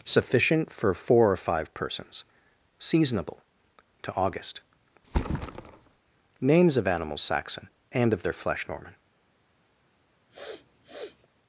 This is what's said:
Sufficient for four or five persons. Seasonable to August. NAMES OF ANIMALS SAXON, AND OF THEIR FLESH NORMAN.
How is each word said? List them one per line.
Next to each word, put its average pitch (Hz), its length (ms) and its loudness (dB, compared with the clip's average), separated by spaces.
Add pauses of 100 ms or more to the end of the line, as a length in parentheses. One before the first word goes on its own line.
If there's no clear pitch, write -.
Sufficient 131 640 2
for 113 220 0
four 117 380 4
or 92 60 0
five 80 360 -4
persons. - 500 -8 (560)
Seasonable 123 640 0 (600)
to - 120 -8
August. 92 460 -4 (1800)
NAMES 151 360 6
OF 98 120 2
ANIMALS 80 320 -2
SAXON, - 480 -4 (240)
AND 120 200 2
OF 95 100 -2
THEIR 82 100 -2
FLESH - 360 -6
NORMAN. 76 260 -14 (2500)